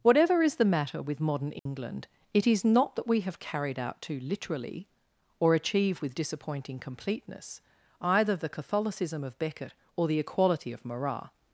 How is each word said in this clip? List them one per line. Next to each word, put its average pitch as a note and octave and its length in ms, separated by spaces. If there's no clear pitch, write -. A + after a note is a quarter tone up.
Whatever E4 400
is D#4 140
the A#3 100
matter D#3 360
with C#3 180
modern D3 320
England C3+ 560
it G#3 140
is A3+ 180
not A3+ 300
that - 120
we A3+ 140
have F3+ 180
carried C#3+ 380
out B2 240
too C#3+ 180
literally, D3 680
or E3 140
achieve F#3+ 480
with C3+ 140
disappointing C#3+ 640
completeness, - 840
either G3+ 360
the D#3 140
Catholicism E3+ 760
of B2+ 140
Becket D#3+ 360
or E3+ 100
the D3+ 140
equality E3 520
of - 120
Marat. B2 460